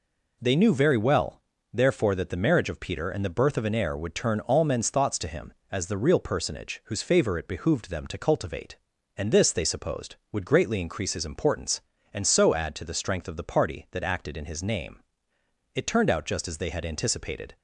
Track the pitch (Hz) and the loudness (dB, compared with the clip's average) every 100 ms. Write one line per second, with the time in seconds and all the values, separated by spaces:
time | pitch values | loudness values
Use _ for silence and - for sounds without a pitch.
0 | _ _ _ _ 117 143 226 131 147 123 | _ _ _ _ 2 6 4 6 4 4
1 | 113 139 64 - _ _ _ 104 131 - | 4 2 2 -8 _ _ _ 2 2 4
2 | 107 92 87 87 113 165 98 85 - 87 | 2 2 -2 0 2 2 2 -6 -6 -4
3 | 92 92 98 85 139 139 107 113 87 73 | -4 -2 -2 2 2 2 -2 0 0 -2
4 | 85 - 117 107 - 139 156 123 104 135 | -6 -4 -2 -2 2 2 4 0 0 0
5 | 135 - 85 78 58 _ _ 98 87 101 | 0 -2 -6 -8 -12 _ _ -6 -2 0
6 | 131 170 - 87 - 69 - - - 104 | 4 2 2 -4 -4 -8 -10 -12 -8 -8
7 | - 175 113 85 - 90 165 139 - 80 | 2 2 4 -2 -4 -2 0 0 -2 -8
8 | 69 - - 156 85 76 - - _ _ | -8 -4 0 0 0 -8 -10 -20 _ _
9 | _ - 101 190 175 - 82 - - - | _ -6 4 6 4 2 -2 -2 -6 -8
10 | - - _ 107 90 156 139 107 82 - | -10 -18 _ -6 2 2 4 -2 -4 -4
11 | 95 90 78 69 151 110 62 - _ _ | -4 -4 -8 -2 -2 -2 -4 -8 _ _
12 | _ 104 98 - 202 78 80 - 80 78 | _ -4 0 4 4 4 -2 -6 -8 -6
13 | - 92 85 80 - 156 101 69 - 92 | -4 -4 -4 -8 0 0 0 -2 -8 -6
14 | 85 90 85 78 73 82 95 104 57 - | -4 -4 -6 -10 -8 -6 -4 -4 -6 -16
15 | _ _ _ _ _ _ _ - - 226 | _ _ _ _ _ _ _ -6 0 2
16 | 190 82 - 90 - 80 87 85 80 78 | 4 2 0 -4 -4 -4 -4 -4 -4 -4
17 | 120 - - 67 52 - | -2 -4 -6 -8 -10 -12